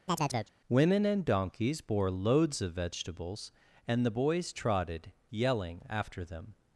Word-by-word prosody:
Women 175 +12 +6
and 205 -4 +1
donkeys 110 - 0
bore 100 -3 0
loads 125 - +3
of 95 -3 -3
vegetables, 85 0 -6 0.3
and 120 +1 +1
the 120 - +2
boys 155 +9 0
trotted, 90 -5 -2 0.2
yelling, 105 -7 -1
after 105 -3 -5
them. 85 +6 -13
110 Hz, 125 wpm, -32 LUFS, 95-140 Hz, 0.3 s, Women